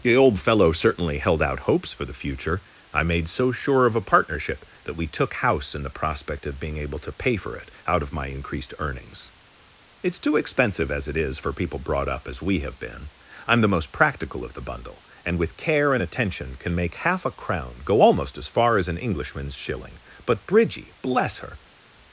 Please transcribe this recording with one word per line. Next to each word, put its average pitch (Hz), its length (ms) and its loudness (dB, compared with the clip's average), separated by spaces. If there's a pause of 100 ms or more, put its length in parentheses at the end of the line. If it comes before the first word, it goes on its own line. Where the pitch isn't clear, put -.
The 123 140 6
old 131 220 8
fellow 104 320 6
certainly 82 480 2
held 80 240 2
out 67 180 -2
hopes 160 320 0
for 76 120 -6
the 65 80 -10
future! 73 500 -4 (280)
I 73 120 0
made 82 240 0
so 127 240 2
sure 131 340 2
of 113 100 4
a 113 60 2
partnership - 640 0 (200)
that - 120 -8
we 82 80 -2
took - 300 -4
house 90 400 0
in 73 80 -6
the 69 80 -6
prospect 76 560 -6
of 69 120 -8
being 76 180 -6
able 73 220 -6
to - 120 -10
pay 123 260 -2
for 58 220 -8
it - 120 -16 (160)
out 85 160 2
of 73 120 -6
my 71 140 -4
increased 67 520 -6
earnings. - 540 -8 (680)
It's 180 180 0
too 285 180 2
expensive 107 520 2
as 71 200 -2
it 73 80 -4
is 78 200 0
for 80 140 -2
people 73 280 -4
brought 69 280 -2
up 65 220 -6
as - 120 -8
we 87 200 2
have 64 180 -8
been. 60 320 -12 (340)
I'm 117 160 4
the 107 80 6
most 87 220 2
practical 67 540 0
of 58 80 -12
the - 80 -12
bundle, 64 420 -12 (220)
and 87 120 0
with 82 200 -2
care 147 360 2
and 120 100 2
attention 82 560 -4
can 87 180 -4
make 87 220 -2
half 180 280 -2
a 127 60 -2
crown 64 520 -6
go 101 200 4
almost 127 340 4
as 69 120 -6
far 117 280 4
as 90 120 2
an 82 100 -4
Englishman's 71 560 -4
shilling; - 440 -8 (280)
but 113 180 0
Bridgie, 202 560 2
bless - 380 0
her! - 200 -12 (540)